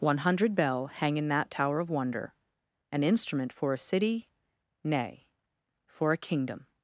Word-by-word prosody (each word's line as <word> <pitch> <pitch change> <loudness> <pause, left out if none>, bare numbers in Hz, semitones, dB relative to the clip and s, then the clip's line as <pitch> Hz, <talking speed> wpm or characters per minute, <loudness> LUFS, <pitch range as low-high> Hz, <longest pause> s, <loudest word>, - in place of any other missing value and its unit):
One 145 -1 +4
hundred 185 +7 +3
bell 135 -7 +2
hang 150 +1 0
in 150 0 0
that 145 +1 +1
tower 140 +2 +1
of 170 0 -2
wonder, 125 -6 -2 0.6
an 145 0 +1
instrument 150 - +2
for 140 -3 -1
a - - -2
city, 215 - 0 0.5
nay, 145 - -2 0.6
for 155 0 +1
a - - -1
kingdom. 140 -4 -3
150 Hz, 160 wpm, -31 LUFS, 140-170 Hz, 0.6 s, One